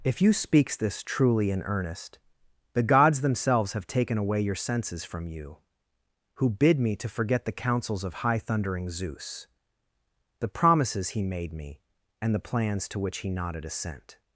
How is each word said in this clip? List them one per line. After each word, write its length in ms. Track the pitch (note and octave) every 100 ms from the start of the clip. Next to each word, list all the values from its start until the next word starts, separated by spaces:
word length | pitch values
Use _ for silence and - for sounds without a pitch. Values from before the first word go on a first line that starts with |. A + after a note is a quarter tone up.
If 160 | C3 -
you 140 | G3+
speaks 420 | G#3 - D#3 C3+
this 280 | - G#2+ -
truly 480 | - - B2+ A2+ G2+
in 100 | F#2+
earnest, 560 | C#2 G2+ F2 E2+ - - _ _ _ _ _
the 80 | B2
gods 400 | A2+ C3+ D#3 C#3+
themselves 520 | C#3 A#2+ - B2 G2+
have 120 | G#2+
taken 320 | - B2+ B2 A2
away 240 | G2+ G#2
your 140 | G2+
senses 480 | F#2+ - A#2+ - E2+
from 240 | - F2 E2+
you 300 | D#2+ D2 D#2 _ _ _ _ _ _ _
who 140 | - C3
bid 300 | G2+ D3+ D#3
me 160 | A#2
to 120 | G#2 G#2+
forget 380 | - A2 B2
the 60 | -
counsels 520 | - B2 A#2+ - G2+
of 120 | F#2
high 240 | - A#2 A2+
thundering 500 | - A2 G2 F2+ F2+
Zeus, 560 | F2 F2+ C#2 - - - _ _ _ _ _ _ _ _ _
the 80 | A2+
promises 600 | - E3+ E3 B2+ G2+ F2+
he 120 | A2
made 320 | F#2+ F2+ E2+
me 280 | D#2+ D2 C2+ _ _ _ _
and 140 | A2+
the 60 | G#2+
plans 500 | - A#2+ A2 G2+ -
to 100 | G#2
which 200 | F#2+ -
he 100 | G2
nodded 340 | F#2 F2 E2
assent. 540 | D2+ - F2 C2 - - _